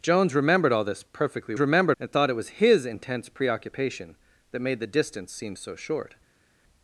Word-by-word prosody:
Jones 180 +2 +3
remembered 155 +5 +4
all 110 -2 +3
this 100 -1 -6
perfectly 110 - -5
remembered, 155 +4 +4
and - - -10
thought 145 -1 +3
it 130 - 0
was 110 - -6
his 220 - +5
intense 120 +1 -7
preoccupation 125 - -4 0.3
that 125 - -7
made 130 -1 -2
the 115 - -6
distance 150 -7 -3
seem 105 -5 -10
so - - -12
short. - - -7
130 Hz, 175 wpm, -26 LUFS, 110-155 Hz, 0.3 s, his